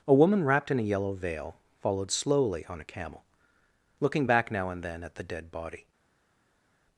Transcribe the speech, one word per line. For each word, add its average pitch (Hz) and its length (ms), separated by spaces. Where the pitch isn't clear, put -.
A 147 60
woman 175 300
wrapped 139 280
in 135 80
a 113 40
yellow 101 300
veil 82 440
followed 98 300
slowly 131 560
on 85 140
a - 40
camel, 78 380
looking 143 280
back 117 240
now 95 200
and 87 140
then 85 200
at 82 120
the 87 80
dead 82 280
body. 82 340